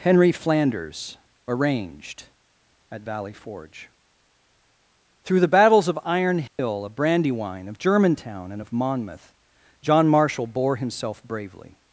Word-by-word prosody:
Henry 180 -1 +6
Flanders 140 - -2 0.3
(Arranged) 120 - -4 0.7
AT 110 -1 -14
VALLEY 105 -2 -9
FORGE 100 - -16 1.4
Through 185 0 +2
the 180 - +4
battles 205 0 +7
of 170 -3 -2
Iron 180 +1 0
Hill, 115 -7 -6
of 100 +1 -12
Brandywine, 130 - -1
of 105 +1 -14
Germantown, 155 - 0
and 105 - -11
of 105 0 -14
Monmouth, 125 -3 -5 0.5
John 155 +1 +4
Marshall 150 -5 +2
bore 130 +3 -2
himself 115 -3 -7
bravely. 105 -7 -12
130 Hz, 120 wpm, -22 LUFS, 105-165 Hz, 1.4 s, battles